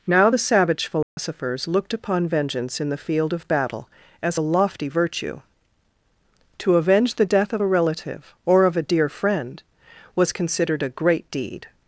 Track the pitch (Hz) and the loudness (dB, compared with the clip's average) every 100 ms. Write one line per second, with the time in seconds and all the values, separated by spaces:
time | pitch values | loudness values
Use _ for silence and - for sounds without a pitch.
0 | - 180 208 240 - 214 170 160 - 160 | 2 4 4 2 2 2 2 0 -2 -4
1 | - - - 151 127 127 - 185 - 220 | -4 -8 -12 -8 -6 -6 -2 -2 -2 -8
2 | - 180 170 160 143 131 123 - 147 143 | -2 -2 0 0 -2 -4 -6 -4 -4 -4
3 | - 156 156 170 - 151 127 113 - _ | -2 -2 -2 -4 -2 -2 0 -6 -12 _
4 | _ _ 170 165 156 170 196 - 143 156 | _ _ -4 -2 0 2 0 -2 -4 -2
5 | 170 - 73 - _ _ _ _ _ _ | -2 -4 -8 -10 _ _ _ _ _ _
6 | _ _ _ _ _ - 196 175 160 196 | _ _ _ _ _ -4 2 2 4 4
7 | 240 - 196 196 202 220 196 185 165 156 | 2 0 2 2 0 -2 0 2 0 -2
8 | 147 - - _ - 185 185 170 151 165 | -8 -12 -14 _ 4 6 6 2 0 0
9 | 147 - 202 190 123 139 _ _ _ - | 0 0 -2 -2 -4 -12 _ _ _ -20
10 | - - 175 - 170 - 170 151 139 - | -8 -2 -2 0 -4 -2 -2 0 -4 -2
11 | 170 165 _ 139 107 - - _ | 0 0 _ -8 -8 -10 -16 _